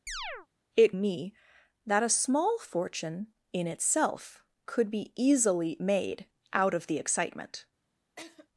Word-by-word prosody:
It 450 Hz, -2 st, +7 dB
me 195 Hz, 0 st, -3 dB, 0.5 s
that 205 Hz, 0 st, +3 dB
a 235 Hz, -, +1 dB
small 290 Hz, -, +3 dB
fortune 175 Hz, -, -6 dB, 0.2 s
in 175 Hz, -2 st, -3 dB
itself 295 Hz, -, 0 dB, 0.2 s
could 235 Hz, -4 st, -1 dB
be 215 Hz, -2 st, -6 dB
easily 220 Hz, -11 st, +3 dB
made 195 Hz, +1 st, -1 dB, 0.3 s
out 190 Hz, -1 st, +2 dB
of 170 Hz, -1 st, -3 dB
the 155 Hz, -, -2 dB
excitement. -, -, -3 dB
205 Hz, 110 wpm, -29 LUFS, 180-245 Hz, 0.5 s, It